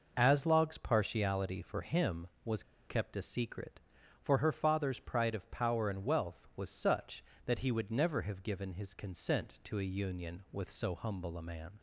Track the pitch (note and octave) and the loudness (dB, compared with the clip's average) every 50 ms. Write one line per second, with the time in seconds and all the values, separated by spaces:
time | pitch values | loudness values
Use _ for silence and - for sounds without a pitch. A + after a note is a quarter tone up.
0 | _ _ _ B2 A#2+ C3 C#3+ C#3+ - E3 D#3+ D#3+ D#3+ D3+ - - - - B2 G#2+ | _ _ _ 4 6 6 6 6 4 4 4 4 4 2 -2 -10 0 4 4 4
1 | G2+ - - A2 G2+ G2 G2 G2 G2 F#2 F#2 F#2 F#2 - - F#2+ - - - F3 | 4 2 0 0 2 2 2 0 0 -2 -4 -6 -6 -6 -6 -6 -4 0 0 2
2 | E3+ G#2 E2 E2+ E2+ - _ _ _ A#2 A2 G#2 - - _ _ - _ - A#2 | 2 0 -2 -4 -8 -10 _ _ _ -2 -2 -2 -4 -10 _ _ -18 _ -4 -4
3 | G#2 - - G2+ - - - B2+ A#2+ - - - - - _ - - _ _ - | -4 -2 -4 -4 -4 -2 -2 -2 -2 -4 -4 -10 -10 -10 _ -20 -20 _ _ -20
4 | - - - _ _ - C#3 B2 B2+ D#3 C#3+ - - D#3 D#3 D#3 D3 C3+ B2+ - | -20 -20 -20 _ _ 2 2 4 4 2 0 2 2 2 2 2 0 -2 -2 -4
5 | - - - A#2+ A#2 A2+ A2 G2 - _ - - A#2+ A#2 A#2+ A#2 A2 G#2 F#2+ G2 | -8 -2 2 2 2 2 2 -2 -6 _ -4 0 2 2 2 2 2 0 0 0
6 | F#2+ B2 D#3 D3 G2+ F2 - - - - _ - G2 - - - - G3+ C#3 - | 0 2 2 2 0 -2 -6 -12 -20 -12 _ -4 -4 -4 -4 2 4 4 4 4
7 | - - - - - - - - - - B2 - C3 C3 A#2 A2+ G#2+ G2 A2+ B2 | 0 -12 -14 -14 -14 -20 -20 -10 -2 -2 -2 0 2 0 0 0 0 0 2 2
8 | D#3 F3 D#3+ A#2 D#2+ G#2+ G2 F#2 - G#2+ G2+ F2+ G2 F#2+ E2+ F2 G#2 - - - | 2 2 2 0 -2 -2 -4 -4 -4 -4 -4 -2 -4 -6 -4 -6 -6 -6 -6 -8
9 | - G2 F2 - - - D#3 A2+ E2 - - - - - A2 G2+ F#2+ F#2+ F#2+ G2 | -8 -6 -4 -4 0 2 0 0 0 -4 -14 -16 -8 -4 -2 -2 -2 0 0 0
10 | G2+ F#2+ F2+ F2+ F2 E2+ F2 F#2+ G2+ _ - G2+ F#2 - - - - G2 F2 - | 0 -2 -2 -4 -6 -6 -8 -10 -12 _ -6 -6 -4 -4 -4 -2 -2 -2 -2 -2
11 | - A2+ G#2 F#2 F2 F2 E2 E2+ E2 E2+ E2+ D#2+ D#2+ E2+ G2 A2 | -4 -4 -4 -2 -4 -6 -6 -6 -6 -6 -6 -8 -8 -10 -12 -14